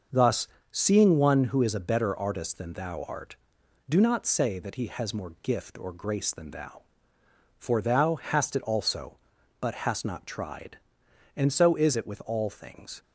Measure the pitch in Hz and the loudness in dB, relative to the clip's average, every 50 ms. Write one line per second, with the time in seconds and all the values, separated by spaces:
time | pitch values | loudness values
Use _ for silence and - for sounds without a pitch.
0 | _ _ 131 127 123 120 110 - - _ _ _ _ _ - - - - 196 208 | _ _ 4 6 6 6 4 0 -8 _ _ _ _ _ -6 -2 2 6 8 8
1 | 214 196 170 147 143 143 139 135 131 113 131 135 123 110 104 101 87 - 113 117 | 8 8 6 6 6 6 6 4 4 2 2 2 2 2 0 -4 -2 0 0 2
2 | 117 101 95 - 101 101 92 90 82 - - - 90 82 82 - 95 90 85 76 | 2 0 -2 -2 -2 -4 -2 -4 -6 -8 -8 -10 -10 -10 -8 -8 -8 -8 -8 -8
3 | 73 - - - - _ - _ _ _ _ _ _ _ _ _ _ - 143 180 | -8 -8 -10 -12 -12 _ -20 _ _ _ _ _ _ _ _ _ _ 0 4 4
4 | 220 233 240 220 - - - - 143 117 95 90 78 101 - - 123 104 - - | 4 4 2 -2 -2 -4 0 0 0 0 -2 -4 -8 -8 -6 -6 -6 -6 -4 -6
5 | 117 98 113 104 92 87 80 _ - - 120 95 - - _ 120 104 92 87 87 | -6 -4 -4 -6 -8 -8 -12 _ -4 -4 -4 -4 -4 -10 _ -10 -10 -10 -10 -6
6 | 92 104 107 101 - - - - 80 76 73 78 73 67 - - _ _ _ _ | -4 -4 -4 -2 -4 -6 -6 -6 -12 -12 -12 -12 -14 -14 -16 -20 _ _ _ _
7 | _ _ _ _ _ _ _ _ _ _ _ _ - - 120 110 90 117 120 131 | _ _ _ _ _ _ _ _ _ _ _ _ -2 0 0 0 2 2 2 2
8 | 151 165 165 - - - - 151 139 - - 135 - 110 110 107 - - - 85 | 2 2 0 -4 -4 -2 0 0 0 0 -4 -4 -2 0 -2 0 0 -2 -4 -4
9 | 69 - - _ _ _ _ _ _ _ _ _ 117 120 - - - 120 110 - | -10 -12 -16 _ _ _ _ _ _ _ _ _ -6 -6 -6 -2 -4 -4 -4 -2
10 | - 107 90 - _ - - - 92 76 69 71 - - - - _ _ _ _ | -6 -6 -8 -8 _ -12 -8 -8 -8 -8 -8 -12 -14 -16 -18 -20 _ _ _ _
11 | _ _ _ _ _ _ _ - 139 143 - - 175 175 165 151 156 156 120 117 | _ _ _ _ _ _ _ 0 0 0 4 4 4 4 6 4 2 2 2 0
12 | - - 101 - - - 113 110 110 101 - - - - - - 101 - - - | -4 -6 -10 -10 -6 -4 -2 -2 -2 -4 -6 -10 -18 -18 -18 -18 -18 -16 -18 -18
13 | _ _ | _ _